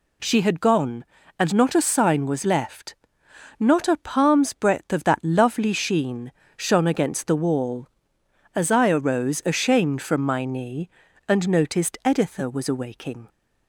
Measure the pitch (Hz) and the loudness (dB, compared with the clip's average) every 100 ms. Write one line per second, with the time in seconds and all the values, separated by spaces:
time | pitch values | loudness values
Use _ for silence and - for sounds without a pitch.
0 | _ _ - 226 196 180 226 226 135 120 | _ _ 0 2 2 0 2 2 0 -6
1 | - _ _ - 175 202 254 339 - - | -14 _ _ -4 0 2 4 2 0 2
2 | 202 151 139 139 190 170 117 - - - | 2 2 -2 -2 0 -2 -2 -14 -20 -20
3 | _ _ _ - - _ 220 339 359 330 | _ _ _ -20 -20 _ 2 2 2 -2
4 | - 269 285 294 277 - 208 190 - 180 | -2 0 4 4 2 0 0 0 -4 -2
5 | 175 - 160 170 233 - 214 196 - 180 | 0 0 0 2 2 2 -4 -4 -2 -2
6 | 131 120 123 _ _ - - 190 170 160 | -2 -8 -12 _ _ -12 0 2 2 0
7 | 139 - - 156 170 147 123 123 127 _ | -2 -2 -2 -2 0 0 -2 -6 -12 _
8 | _ _ _ _ _ 202 165 226 233 156 | _ _ _ _ _ -4 0 2 4 2
9 | 139 127 127 151 175 160 - 254 160 135 | 0 -2 -2 -4 -4 -2 2 2 2 -2
10 | - 147 139 127 131 131 123 131 175 _ | -2 -2 0 -2 -4 -8 -8 -10 -10 _
11 | _ _ - 196 180 175 147 180 170 - | _ _ -2 0 2 2 2 -2 -4 -4
12 | 262 269 202 - 131 135 127 127 123 113 | -2 0 -2 -4 -6 -4 -4 -4 -6 -10
13 | - 117 113 _ _ _ | -12 -12 -18 _ _ _